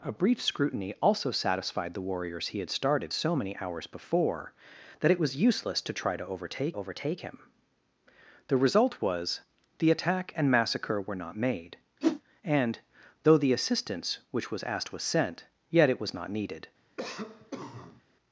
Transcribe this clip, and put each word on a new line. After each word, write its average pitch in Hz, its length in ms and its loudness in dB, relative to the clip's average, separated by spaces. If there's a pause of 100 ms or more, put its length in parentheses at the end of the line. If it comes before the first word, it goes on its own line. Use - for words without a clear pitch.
A 143 80 -4
brief 208 300 2
scrutiny 104 580 -2
also 185 300 2
satisfied 92 640 -2
the 98 80 -4
warriors 90 480 -4
he 107 100 -4
had 90 120 -6
started 135 420 0
so 165 240 -2
many 98 220 -4
hours 87 280 -6
before, 92 680 -2 (480)
that 156 100 6
it 180 80 2
was 131 160 0
useless 156 460 2
to 110 120 -6
try 92 220 -2
to 90 100 -6
overtake 95 520 -6
overtake 101 480 -6
him. - 180 -12 (1080)
The 139 80 2
result 165 440 4
was 90 400 -2 (380)
the 160 140 4
attack 180 440 -2
and 147 140 4
massacre 117 500 2
were 98 160 -6
not 87 200 -8
made, 107 400 -4 (680)
and, 135 360 2 (440)
though 156 140 10
the 139 140 4
assistance - 680 -2 (120)
which - 200 -2
was 104 120 -6
asked 104 280 -4
was 87 120 -8
sent, 117 420 0 (240)
yet 160 200 8
it 127 100 2
was 104 140 -4
not 87 180 -8
needed. 98 360 -4 (1600)